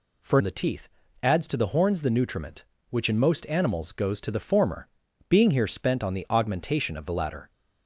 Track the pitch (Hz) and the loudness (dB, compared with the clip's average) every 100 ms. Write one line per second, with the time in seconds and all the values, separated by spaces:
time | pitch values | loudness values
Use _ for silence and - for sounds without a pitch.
0 | _ _ - 135 98 - 170 101 - _ | _ _ 2 2 2 -2 -4 -4 -12 _
1 | _ - 127 165 - 127 104 147 196 190 | _ -4 0 2 0 -2 0 2 0 0
2 | 139 117 123 90 71 - _ _ _ 120 | 0 0 0 -4 -10 -14 _ _ _ -4
3 | - 110 139 160 - 160 165 85 78 - | 0 2 2 0 -2 -2 0 -2 -6 -4
4 | 101 101 - 104 - 202 123 - - _ | -2 -2 -4 -6 0 0 2 -2 -14 _
5 | _ _ _ 185 226 135 104 - 127 127 | _ _ _ 4 6 4 0 0 0 0
6 | 98 95 - 113 110 92 - 151 - 76 | -2 -4 0 0 2 -4 -2 -2 -2 -6
7 | 73 87 78 - - _ _ _ | -4 -2 -2 -6 -16 _ _ _